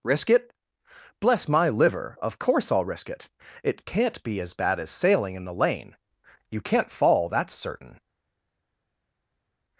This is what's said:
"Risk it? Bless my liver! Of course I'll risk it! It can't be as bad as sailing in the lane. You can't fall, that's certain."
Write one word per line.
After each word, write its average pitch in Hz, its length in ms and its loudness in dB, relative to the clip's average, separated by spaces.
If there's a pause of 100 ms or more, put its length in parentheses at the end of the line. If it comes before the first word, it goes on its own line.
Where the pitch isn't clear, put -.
"Risk 135 280 0
it? 240 200 4 (680)
Bless 226 280 2
my 156 220 4
liver! 135 540 0
Of 113 160 -6
course - 320 0
I'll 95 140 2
risk 90 220 -6
it! - 220 -12 (340)
It - 220 -2
can't - 380 -2
be 104 180 -4
as 90 140 -10
bad 90 240 0
as 82 100 -8
sailing 123 460 2
in 92 100 -10
the 90 80 -10
lane. 90 420 -4 (540)
You 110 100 -6
can't 226 300 0
fall, 113 400 2
that's 135 240 -2
certain." - 460 -8 (1800)